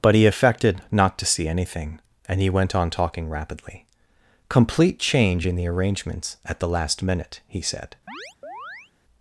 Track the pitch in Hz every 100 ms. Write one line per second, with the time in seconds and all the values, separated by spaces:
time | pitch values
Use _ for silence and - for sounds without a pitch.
0 | 110 110 107 - 127 113 113 92 - 104
1 | 95 - - - 80 85 87 85 76 80
2 | _ _ - 92 95 95 92 95 85 -
3 | 85 - 80 76 78 - - - _ _
4 | _ _ _ _ _ 131 117 - 170 -
5 | - 139 104 87 90 90 87 87 95 98
6 | - 82 - - - - 87 87 82 -
7 | 92 90 - - _ 92 - - - -
8 | - 339 554 _ 605 855 1077 1077 1077 _
9 | _ _